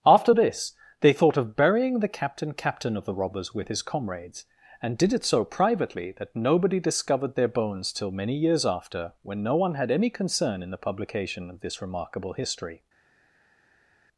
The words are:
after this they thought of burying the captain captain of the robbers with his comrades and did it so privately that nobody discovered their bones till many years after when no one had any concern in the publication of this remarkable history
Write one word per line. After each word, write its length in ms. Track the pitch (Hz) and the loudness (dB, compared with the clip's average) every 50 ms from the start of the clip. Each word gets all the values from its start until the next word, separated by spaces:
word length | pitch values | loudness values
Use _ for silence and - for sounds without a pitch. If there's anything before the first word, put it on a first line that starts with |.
| _ | _
after 280 | 143 175 208 - - | 8 8 8 8 6
this 440 | 233 226 214 - - - - - _ _ - - _ _ | 4 6 4 2 0 -4 -10 -10 _ _ -20 -20 _ _
they 100 | - 151 | 6 6
thought 240 | 131 - 175 156 - | 6 8 4 4 4
of 220 | 147 123 110 110 | 2 -2 -2 2
burying 420 | - 143 170 208 240 254 262 254 233 | 2 4 4 4 2 0 0 0 -2
the 80 | 208 | -2
captain 460 | 202 - - 139 139 - - 160 151 143 | -2 -4 -4 -6 -6 -4 -6 -8 -6 -6
captain 420 | - - 147 - - - 123 107 | -4 -4 -4 -4 -2 -4 -2 -2
of 100 | 101 - | -2 -4
the 100 | - 95 | -4 -2
robbers 380 | 98 95 90 95 98 90 - - | -2 -2 -2 -2 -6 -8 -6 -6
with 160 | 107 95 | -6 -6
his 140 | - 110 104 | -4 -6 -6
comrades 640 | - - - 147 123 98 90 87 85 90 - - - _ _ _ _ _ - - | -6 -6 -6 -4 -4 -4 -6 -8 -10 -14 -16 -18 -20 _ _ _ _ _ -14 -8
and 160 | - 117 120 | -6 -6 0
did 160 | - 165 202 | 0 2 2
it 140 | 247 170 - | 2 0 0
so 180 | - - 123 101 | 2 2 2 0
privately 680 | - - - 185 220 240 185 131 - - 95 87 92 - | -2 0 2 2 2 2 0 -2 -4 -4 -8 -8 -8 -8
that 180 | - 101 - _ | -10 -12 -8 _
nobody 440 | 117 113 131 156 175 180 190 190 185 | -2 2 4 4 4 4 2 0 0
discovered 560 | 170 160 151 - - - 143 131 139 127 - | 0 0 -2 -2 0 0 0 0 0 -2 0
their 120 | - 123 | 0 0
bones 440 | 113 - 123 110 107 101 92 95 - | 2 2 0 0 0 -4 -6 -8 -8
till 200 | - - 104 98 | -6 -6 -6 -4
many 240 | 95 98 98 113 135 | -4 -4 -4 -2 0
years 280 | 147 160 165 170 151 127 | 2 2 2 2 2 2
after 500 | 110 90 87 - - - 90 85 85 - _ _ | 0 0 -2 -6 -8 -8 -8 -8 -8 -12 _ _
when 180 | - 101 104 | -8 -6 -4
no 140 | 101 113 139 | -2 0 2
one 180 | 165 190 180 156 | 2 2 0 0
had 160 | 139 135 113 | -2 0 0
any 220 | 127 170 226 247 | 2 2 2 0
concern 500 | - - 196 180 - - 165 131 101 92 | 0 -2 -4 -2 -2 -2 -2 -2 -2 -4
in 100 | 90 92 | -6 -10
the 80 | 95 - | -10 -6
publication 680 | - 104 98 101 104 - - 107 95 90 - 92 87 90 | -6 -6 -4 -4 -8 -6 -4 -4 -4 -4 -6 -10 -10 -12
of 120 | 90 90 | -12 -10
this 200 | - 87 - - | -10 -10 -8 -8
remarkable 540 | 101 92 90 90 82 - - 107 92 95 - | -10 -8 -6 -8 -8 -6 -8 -8 -8 -8 -6
history 500 | - 131 - - - - 85 82 - _ _ _ _ _ _ _ _ _ _ _ _ _ _ _ _ _ _ _ _ _ _ _ _ _ _ _ | -6 -6 -6 -6 -8 -8 -10 -10 -14 _ _ _ _ _ _ _ _ _ _ _ _ _ _ _ _ _ _ _ _ _ _ _ _ _ _ _